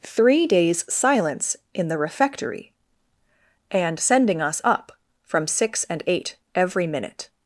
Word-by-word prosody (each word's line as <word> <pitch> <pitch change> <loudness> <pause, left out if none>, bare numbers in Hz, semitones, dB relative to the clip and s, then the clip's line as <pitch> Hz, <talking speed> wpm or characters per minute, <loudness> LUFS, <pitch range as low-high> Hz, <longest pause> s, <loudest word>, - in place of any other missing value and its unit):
Three 265 +9 +4
days' 170 - +3
silence 275 - +2 0.2
in 185 -3 -3
the 160 0 -3
refectory 275 - -3 1.0
and 170 -5 -1
sending 245 -10 +3
us 150 +1 -1
up - - +1 0.3
from 160 -2 -1
six 225 +8 +1
and 165 -2 -7
eight 180 -1 -2 0.2
every 180 0 +1
minute. 145 -4 -8
180 Hz, 130 wpm, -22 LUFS, 165-240 Hz, 1.0 s, Three